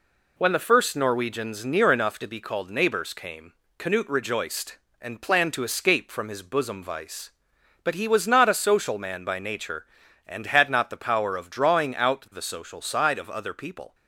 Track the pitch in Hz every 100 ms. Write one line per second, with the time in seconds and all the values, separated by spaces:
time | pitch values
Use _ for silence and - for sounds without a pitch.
0 | _ _ _ _ 180 165 - 247 - 147
1 | 135 120 120 110 113 107 120 170 220 123
2 | 107 - 104 113 - 107 92 113 175 101
3 | 80 - 90 80 82 _ _ _ 170 214
4 | - 139 110 117 87 - - - _ _
5 | 120 117 - 185 170 - 120 - 185 160
6 | - - 107 101 90 135 120 98 90 80
7 | 80 - - _ _ _ _ _ - 170
8 | 220 220 180 247 240 185 208 208 - 107
9 | 95 92 92 95 101 104 - 78 - _
10 | _ _ - 98 107 147 143 127 117 107
11 | - 113 104 92 87 - 147 170 143 120
12 | 123 135 - 92 - 87 - 87 - 117
13 | 151 120 87 110 101 - 147 190 64 _